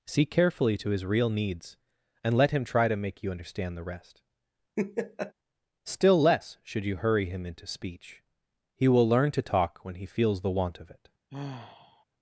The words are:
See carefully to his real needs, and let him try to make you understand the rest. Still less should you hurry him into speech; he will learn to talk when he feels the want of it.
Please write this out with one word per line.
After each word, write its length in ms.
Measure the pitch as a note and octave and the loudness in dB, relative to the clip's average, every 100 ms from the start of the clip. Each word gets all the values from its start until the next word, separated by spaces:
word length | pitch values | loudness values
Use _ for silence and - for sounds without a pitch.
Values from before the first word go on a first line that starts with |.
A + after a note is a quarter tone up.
See 200 | - - | -2 -2
carefully 520 | D3 - F3 - A#2+ G#2 | 2 2 2 2 0 2
to 120 | G#2 | -2
his 160 | G2+ | -2
real 240 | F#2 A2 A#2 | 0 0 0
needs, 480 | G#2+ G#2 F2 - - _ _ _ _ | 0 -2 -6 -12 -20 _ _ _ _
and 120 | A2+ | 0
let 160 | A#2 C#3+ | 4 4
him 140 | D3 | 2
try 220 | A#2+ A#2 A2+ | 0 0 2
to 80 | |
make 280 | G#2 G2+ - | 0 -4 -6
you 80 | F#2+ | -8
understand 460 | F2+ E2+ - F2+ E2+ | -6 -10 -6 -6 -6
the 60 | |
rest. 400 | E2+ F2 - _ _ _ _ _ _ - G3 - - - - _ _ _ _ _ - | -10 -12 -16 _ _ _ _ _ _ -6 -4 -6 -10 -10 -12 _ _ _ _ _ -16
Still 340 | - F#3+ F3+ | 2 4 6
less 380 | D3+ D3 - - | 4 2 -4 -20
should 220 | - A2+ G2 | -8 -6 -4
you 120 | F2+ | -2
hurry 280 | A2+ A2 F#2 | 0 0 0
him 200 | F#2 F2 | -6 -8
into 220 | E2 - | -12 -14
speech; 560 | - F#2+ F2 - - _ _ _ _ _ | -10 -10 -12 -20 -20 _ _ _ _ _
he 140 | _ C3 | _ 4
will 200 | B2 A2+ | 6 6
learn 220 | A#2+ D3 | 4 2
to 100 | C#3 | -2
talk 420 | - G2 F2 - | 0 0 0 -4
when 100 | F#2+ F#2 | -14 -12
he 100 | F#2+ | -8
feels 360 | - A2+ F#2+ | 0 0 2
the 80 | F#2+ | -2
want 300 | F#2 F2+ E2+ | 0 -2 -6
of 100 | E2+ | -20
it. 200 | - _ _ _ C#3 C#3+ B2+ A2 - _ _ _ _ | -20 _ _ _ -12 -10 -12 -16 -20 _ _ _ _